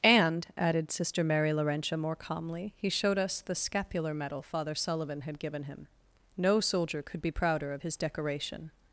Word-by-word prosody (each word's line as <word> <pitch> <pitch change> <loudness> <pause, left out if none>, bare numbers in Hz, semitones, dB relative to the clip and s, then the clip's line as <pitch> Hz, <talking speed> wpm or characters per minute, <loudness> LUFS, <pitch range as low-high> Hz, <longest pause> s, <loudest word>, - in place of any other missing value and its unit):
"And," 170 -8 +8
added 165 -2 +2
Sister 175 0 0
Mary 155 -1 +3
Laurentia 150 +1 +1
more 160 0 -2
calmly, 170 +5 -6
"he 200 - -1
showed 200 +1 +3
us 190 0 0
the 185 - -5
Scapular 175 -4 -1
Medal 145 -2 -5
Father 155 0 -4
Sullivan 155 -2 -2
had 150 +1 -8
given 150 -1 -6
him. 140 - -12 0.5
No 195 +4 +5
soldier 175 -7 +1
could 175 +3 -9
be 165 - 0
prouder 155 -3 0
of 140 0 -7
his 160 -1 -3
decoration." 150 0 -4
160 Hz, 175 wpm, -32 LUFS, 150-175 Hz, 0.5 s, And